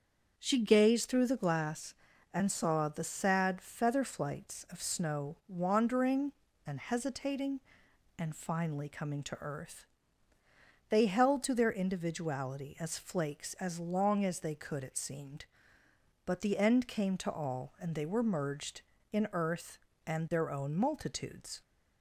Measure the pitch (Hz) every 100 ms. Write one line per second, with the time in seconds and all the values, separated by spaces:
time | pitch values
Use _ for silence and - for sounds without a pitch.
0 | _ _ _ _ - 262 214 214 214 233
1 | - 254 247 262 180 165 151 156 - -
2 | _ _ _ 175 196 - 175 156 151 147
3 | 165 - 196 190 190 185 - - 233 269
4 | 254 - 143 139 - - - 175 - -
5 | 165 147 143 160 - 180 180 208 233 254
6 | 254 269 285 - _ _ - 139 - 240
7 | 277 262 277 269 277 269 _ - _ _
8 | _ - 160 156 - 165 165 143 147 -
9 | 147 147 139 - 151 147 165 - - _
10 | _ _ _ _ _ _ - _ _ 220
11 | 226 190 254 277 - 240 226 196 185 190
12 | 165 160 160 135 131 139 139 - 165 -
13 | - 185 151 147 - - 185 170 170 180
14 | 202 208 190 170 165 151 - 147 131 -
15 | - 143 139 147 - _ _ _ _ _
16 | _ _ - 180 208 196 208 247 247 -
17 | 196 185 - - 143 127 135 - 175 156
18 | 151 220 233 165 143 143 - - _ _
19 | _ 214 214 175 160 170 - - _ _
20 | - 160 165 165 143 143 139 156 262 311
21 | 151 - - - - - _ _ _ _